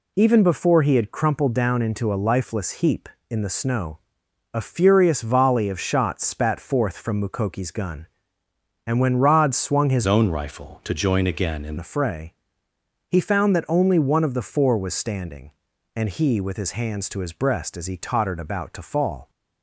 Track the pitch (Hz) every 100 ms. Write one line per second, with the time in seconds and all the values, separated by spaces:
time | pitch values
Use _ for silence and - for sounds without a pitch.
0 | _ - 214 226 180 151 175 170 143 131
1 | 107 - 156 147 139 117 123 123 113 110
2 | 113 101 104 127 - 110 - - 170 110
3 | - _ _ 110 101 - 131 123 82 78
4 | _ _ _ _ _ 117 - - 185 196
5 | 180 143 113 127 135 123 101 95 - 139
6 | 107 - - - 117 104 - 135 104 -
7 | - 104 98 - 104 - 90 - 92 76
8 | 80 _ _ _ _ _ _ _ - 120
9 | 127 127 139 156 151 - - 143 143 131
10 | 110 107 107 78 73 - 71 73 - 80
11 | 95 92 90 85 87 78 76 78 85 143
12 | 131 80 80 _ _ _ _ _ _ _
13 | _ 185 - 202 208 180 160 170 185 180
14 | 135 156 156 123 - - 135 113 92 -
15 | - 101 87 73 71 _ _ _ _ 113
16 | 110 90 151 110 95 95 92 113 117 101
17 | - 101 90 - 135 104 82 90 85 92
18 | - 120 101 85 80 98 78 - - 147
19 | 127 69 - _ _ _